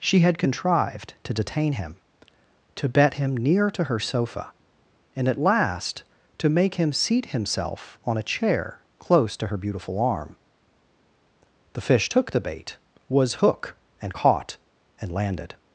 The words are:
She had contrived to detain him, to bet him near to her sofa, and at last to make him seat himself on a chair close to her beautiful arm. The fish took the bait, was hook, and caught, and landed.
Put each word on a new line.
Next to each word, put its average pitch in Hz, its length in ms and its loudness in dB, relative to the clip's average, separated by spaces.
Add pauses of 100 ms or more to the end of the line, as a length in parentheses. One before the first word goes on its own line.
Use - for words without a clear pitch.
She 185 180 4
had 170 180 4
contrived 131 720 0 (100)
to - 100 -6
detain 147 400 -2
him, 85 260 -6 (760)
to 139 140 -2
bet 143 240 4
him 135 240 -2
near 180 320 2
to 190 140 -4
her 123 160 0
sofa, - 520 -4 (640)
and 131 120 0
at 127 100 2
last 151 680 0 (360)
to 156 100 2
make 180 260 2
him 160 160 0
seat 233 360 0
himself 92 760 -4
on 117 140 0
a 110 60 -2
chair - 600 -2 (140)
close 139 400 2
to 107 100 -4
her 101 100 -4
beautiful 95 420 -6
arm. 104 380 -4 (1400)
The 117 80 -8
fish - 280 2
took 254 240 0
the 127 80 0
bait, 85 380 -8 (320)
was 131 260 2
hook, - 420 0 (240)
and 98 140 -8
caught, - 460 0 (420)
and 95 100 -8
landed. 98 460 -4 (180)